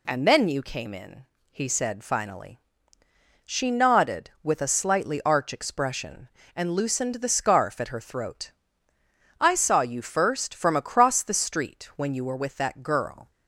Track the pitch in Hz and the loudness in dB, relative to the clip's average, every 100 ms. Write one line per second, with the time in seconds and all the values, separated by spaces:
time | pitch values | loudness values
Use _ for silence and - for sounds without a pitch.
0 | - 127 156 302 202 139 - 135 113 98 | -6 0 4 6 4 -2 -6 -10 -10 -12
1 | 98 92 131 _ _ - 135 - 117 104 | -14 -20 -20 _ _ -10 -4 -2 -4 -6
2 | - 120 104 92 95 - _ _ _ _ | -4 -4 -4 -12 -16 -20 _ _ _ _
3 | _ _ _ _ - - 254 240 254 226 | _ _ _ _ -8 -4 -2 2 6 6
4 | 139 87 - _ 156 156 139 - 190 196 | 4 -4 -12 _ -4 -2 0 0 2 0
5 | - 147 151 151 - - - - 135 - | 0 -2 2 2 0 -10 -8 -4 -4 -4
6 | 80 - 127 _ - - 175 180 220 - | -10 -16 -20 _ -16 -6 -2 -2 -2 -2
7 | 247 240 240 - - 175 101 - 120 117 | -4 -4 -2 0 4 4 4 -4 -8 -8
8 | - 127 107 - - _ _ _ _ _ | -8 -8 -8 -10 -18 _ _ _ _ _
9 | _ _ _ _ 330 359 - 180 123 120 | _ _ _ _ 2 2 2 2 2 -6
10 | - - 190 262 - - 175 151 - - | -4 0 0 0 -8 0 0 0 0 4
11 | 254 - - 196 - 165 131 _ - - | 6 4 -2 -4 -2 -4 -6 _ -18 -6
12 | 143 131 127 131 139 - 139 - 127 147 | -4 -4 -6 -4 -6 -4 -4 -4 -2 -2
13 | 110 69 - _ | -2 -10 -20 _